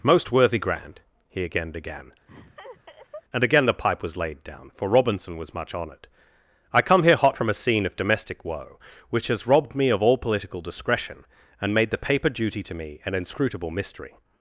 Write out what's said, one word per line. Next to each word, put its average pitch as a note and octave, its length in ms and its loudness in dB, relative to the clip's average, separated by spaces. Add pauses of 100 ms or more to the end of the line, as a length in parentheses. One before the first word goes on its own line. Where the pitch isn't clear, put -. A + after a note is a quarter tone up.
"Most D#3 280 4
worthy A#2+ 260 4
Grand," D#2+ 440 -6 (280)
he F#2 140 -4
again E2 280 -4
began, D2+ 400 -12 (1200)
and A#2+ 100 2
again C3 220 4
the A2 80 2
pipe - 300 -2
was E2+ 140 -8
laid D#2+ 260 -6
down, C#2 320 -18
for G2+ 120 -6
Robinson G#2 500 2
was D#2+ 180 -12
much E2 180 -10
honoured. D#2+ 340 -10 (640)
"I A#2+ 120 4
come F#3 180 4
here D#3+ 140 8
hot C3+ 200 4
from A2+ 160 -2
a G#2 60 0
scene G#2+ 320 0
of - 80 -4
domestic - 500 -2
woe, D2 360 -10 (280)
which A#2 200 -4
has A#2 180 -2
robbed C3+ 260 4
me C3+ 160 0
of G#2 140 2
all B2 160 6
political G#2 420 -4
discretion, E2+ 640 -6 (360)
and G2+ 120 -2
made A2 180 2
the - 140 -6
paper C#3+ 240 0
duty A2+ 360 -4
to F2+ 100 -10
me D#2 300 -10
an F#2+ 100 -4
inscrutable F#2 560 -4
mystery. E2 440 -8 (260)